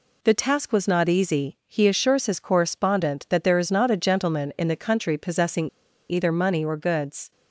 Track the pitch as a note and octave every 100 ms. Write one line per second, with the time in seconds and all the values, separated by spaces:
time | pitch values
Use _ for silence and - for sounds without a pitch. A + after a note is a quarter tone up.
0 | _ _ - A3 B3+ C#4+ - G#3 F#3+ F3
1 | E3+ F3+ F#3 D3 C#3 - _ - G#3 F#3+
2 | C4 C4+ - F3+ - F3+ E3+ - F#3+ G3+
3 | D#3+ C#3+ - F3 F#3 F3 F3 G3 B3+ G3+
4 | G3 F#3+ F3 D#3 C#3+ - E3 D#3+ - A3
5 | - D3+ - E3+ E3+ - D#3 _ _ _
6 | - F3 F3 E3 F#3 E3+ D#3 D#3 F3 D#3+
7 | C#3+ - - _ _